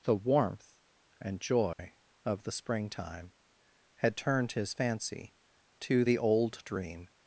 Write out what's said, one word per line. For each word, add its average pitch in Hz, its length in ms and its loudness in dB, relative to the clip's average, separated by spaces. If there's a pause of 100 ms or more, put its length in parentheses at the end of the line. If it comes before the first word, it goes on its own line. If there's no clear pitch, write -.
The 117 120 4
warmth 113 640 0 (400)
and 98 180 -6
joy 98 540 0 (320)
of 107 160 -2
the - 100 -8
springtime 87 840 -6 (640)
had 117 220 2
turned 131 360 0
his 104 200 -2
fancy - 640 -4 (460)
to 123 260 4
the 120 160 4
old 113 440 2
dream. 87 460 -6 (160)